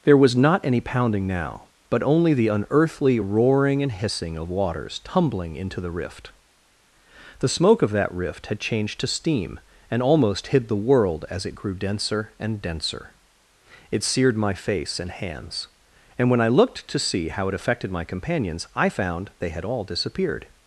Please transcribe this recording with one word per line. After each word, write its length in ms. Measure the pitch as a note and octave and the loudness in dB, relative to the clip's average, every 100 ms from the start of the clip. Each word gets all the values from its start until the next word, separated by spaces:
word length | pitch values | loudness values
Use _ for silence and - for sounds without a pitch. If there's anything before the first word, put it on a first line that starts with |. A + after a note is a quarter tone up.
There 140 | - C#3+ | 8 8
was 180 | C3+ | 8
not 300 | B2 D3 F#3+ | 6 4 4
any 160 | D3+ A#2+ | 2 0
pounding 460 | - B2+ A#2+ G#2 F#2+ | 0 0 0 0 0
now, 400 | F#2 D2 G1+ - _ _ | -2 -4 -8 -18 _ _
but 100 | A#2 | 0
only 320 | A#2+ D#3+ E3+ | 4 4 4
the 140 | C3+ A2 | 4 2
unearthly 720 | G#2 G#2 C#3+ D#3+ - C#3 A#2 | 0 2 2 2 2 2 2
roaring 640 | G2 G#2+ B2 C#3 C#3 C#3 | 2 2 4 4 2 0
and 100 | C#3 | -2
hissing 460 | G2 G#2 - E2+ D#2+ | -2 -4 -4 -6 -6
of 100 | E2+ | -6
waters 520 | F2+ F#2+ D2+ G#1+ - | -2 -2 -4 -10 -14
tumbling 560 | - F#3 E3 G#2+ E2+ D2 | -4 0 0 -2 -8 -8
into 260 | F#2+ - | -8 -6
the 100 | F2+ | -6
rift. 400 | E2+ C2 - - _ _ _ _ _ _ _ _ - - - | -6 -8 -12 -20 _ _ _ _ _ _ _ _ -20 -20 -4
The 100 | C3 | -4
smoke 320 | - F3 A3+ | 2 4 4
of 80 | A2+ | 4
that 220 | G#2 G2 | 0 -2
rift 320 | F2+ E2+ - - | -2 -6 -6 -10
had 160 | G#2 | -8
changed 400 | - A2+ G#2+ - | -4 -4 -4 -4
to 60 | C3 | -6
steam, 520 | - E3+ C#3 B1+ - _ _ _ | -4 -2 -2 -4 -10 _ _ _
and 120 | A#2 | -2
almost 460 | B2+ D#3+ A2 G2 - | 4 4 4 0 0
hid 220 | C#3 A2+ | 0 0
the 160 | G#2 A2 | -2 4
world 400 | C#3 G2 D#2 - | 4 4 -2 -6
as 160 | F#2 F#2+ | -8 -8
it 100 | - | -8
grew 180 | G#2+ | -8
denser 580 | F#2+ G2 G#2 - G#2+ G#2+ - | -4 -4 -4 -4 -4 -6 -10
and 220 | G#2+ G#2+ | -8 -6
denser. 540 | - F2+ - - - _ _ _ _ _ _ - _ | -6 -6 -8 -10 -16 _ _ _ _ _ _ -20 _
It 120 | A2 | -4
seared 340 | - - C3 A2 | -2 2 2 4
my 160 | G#2 | -2
face 460 | F#2 - F#2+ C#2 - | -2 -2 -4 -4 -8
and 120 | F2+ | -10
hands, 560 | - F2+ C#2 D2+ - - _ _ _ _ - | -8 -10 -10 -12 -12 -14 _ _ _ _ -2
and 120 | B2 | 2
when 120 | B2 | 4
I 60 | A2+ | 4
looked 400 | C3+ B3+ - - | 6 4 0 -8
to 120 | D3 | -6
see 280 | - G2+ D#2+ | -4 -4 -4
how 220 | F2 F#2+ | -4 -4
it 40 | |
affected 380 | F#2+ - A#2+ G#2 | -2 -2 -4 -4
my 140 | F2+ E2 | -6 -6
companions 600 | F#2 D3+ E3+ F#2+ D#2+ - B2 | -8 -4 -4 -4 -6 -8 -2
I 120 | F#3 | -2
found 460 | - F#2 E2+ G2 _ | 0 -4 -4 -8 _
they 100 | F2 | -8
had 140 | D#2 | -6
all 200 | F#2 B2+ | -6 -6
disappeared. 640 | F#2 F2 - - F#3 - - _ | -6 -6 -6 -4 -4 -6 -12 _